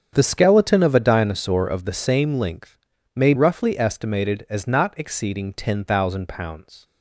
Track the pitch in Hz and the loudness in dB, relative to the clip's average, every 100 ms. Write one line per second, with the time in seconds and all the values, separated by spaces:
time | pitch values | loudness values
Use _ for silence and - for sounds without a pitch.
0 | _ - - - 180 214 208 196 170 127 | _ 0 0 2 4 6 4 2 4 4
1 | 113 113 104 98 - 92 92 92 92 - | 4 2 2 -2 -2 -2 0 -4 -6 -4
2 | - 131 151 139 95 80 - _ _ _ | -2 0 0 -2 -4 -6 -18 _ _ _
3 | _ - 135 135 156 - 233 156 113 - | _ 0 2 4 2 2 -4 0 -2 -2
4 | 110 101 101 101 - 104 110 131 190 - | -4 -2 -2 -4 -6 -8 -2 -2 -2 -6
5 | 151 - 107 98 98 - - 104 98 101 | -10 -6 -4 -4 -8 -6 -4 -4 0 0
6 | 95 95 92 - 85 80 _ - _ _ | 0 -4 -8 -10 -10 -12 _ -20 _ _